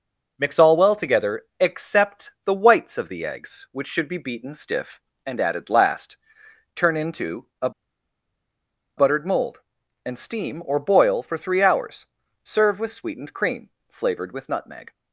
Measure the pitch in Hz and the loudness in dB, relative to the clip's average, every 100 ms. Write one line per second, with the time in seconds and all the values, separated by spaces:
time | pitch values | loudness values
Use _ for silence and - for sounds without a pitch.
0 | _ _ _ _ 143 - 160 160 196 208 | _ _ _ _ -2 6 6 6 4 2
1 | 143 113 104 110 _ _ 180 - - 208 | 0 0 0 -6 _ _ -2 -2 0 2
2 | 202 - - _ 202 196 220 208 - - | 2 -2 -16 _ -4 4 6 6 0 -10
3 | 92 87 78 65 - - - 131 139 - | -8 -8 -8 -10 -14 -18 -14 -12 -6 -6
4 | 147 175 135 120 127 151 - 69 - - | -6 -8 -8 -10 -10 -12 -6 -6 -6 -20
5 | _ _ - 123 90 110 - 113 90 78 | _ _ -10 -2 -2 -2 0 2 4 0
6 | - - _ _ - _ _ - 175 160 | -10 -16 _ _ -20 _ _ -2 -2 0
7 | 160 - 85 95 _ _ 127 - _ _ | -4 -4 -6 -6 _ _ -6 -6 _ _
8 | _ _ _ _ _ _ _ _ _ - | _ _ _ _ _ _ _ _ _ 0
9 | 135 147 160 175 85 - _ _ _ _ | 2 2 0 -2 -2 -8 _ _ _ _
10 | 123 123 - 226 147 135 - 143 139 196 | -10 -8 -6 -4 -6 -8 -4 -2 4 6
11 | 110 104 - 160 - 185 196 117 60 - | 6 2 -4 -8 -2 2 4 2 -2 -12
12 | - _ _ _ - - 214 190 220 - | -16 _ _ _ -4 2 2 0 -8 -6
13 | 113 - 147 - 196 101 - _ _ - | -8 -8 -12 -4 -4 -4 -12 _ _ -4
14 | 101 90 92 131 - 131 - 65 - _ | -2 -2 -6 -8 -6 -8 -8 -18 -20 _
15 | _ | _